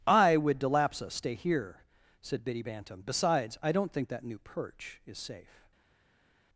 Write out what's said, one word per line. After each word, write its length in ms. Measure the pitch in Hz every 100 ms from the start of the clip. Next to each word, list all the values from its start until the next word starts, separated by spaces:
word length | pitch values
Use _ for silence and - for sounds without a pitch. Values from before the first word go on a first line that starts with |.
| -
"I 280 | 214 185 160
would 220 | 147 135
delapsa 520 | 135 147 147 - 95
stay 240 | - 135
here," 480 | 120 175 156 95 - _ _ _ _
said 220 | - 127
Biddy 200 | 117 117
Bantam. 400 | 117 107 98 92
"Besides, 560 | 98 127 175 156 110 -
I 120 | 156
don't 180 | 175 196
think 160 | 147 127
that 160 | 120
new 140 | 120 107
perch 640 | - - 123 - - - -
is 120 | 101
safe." 480 | - 101 87 - _ _ _ _ _ _ _ _ _